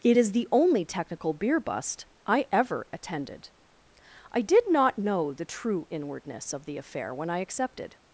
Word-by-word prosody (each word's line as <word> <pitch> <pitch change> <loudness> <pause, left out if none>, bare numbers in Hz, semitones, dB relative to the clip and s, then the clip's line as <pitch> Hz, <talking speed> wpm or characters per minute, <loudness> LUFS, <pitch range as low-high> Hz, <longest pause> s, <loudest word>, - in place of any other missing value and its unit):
It 240 0 +6
is 235 -4 +6
the 240 +2 +1
only 255 - +6
technical 170 -2 -4
beer 240 - +2
bust - - -4 0.2
I - - +3
ever - - +2
attended. - - -9 0.8
I 240 - +2
did 405 - +5
not 265 -7 +5
know 190 -9 0
the 170 - -7
true 200 -3 -4
inwardness 145 -2 -7
of 140 0 -9
the 145 -1 -8
affair 130 - -8
when 155 +5 -5
I 175 +1 -1
accepted. 260 - -5
195 Hz, 170 wpm, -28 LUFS, 160-250 Hz, 0.8 s, It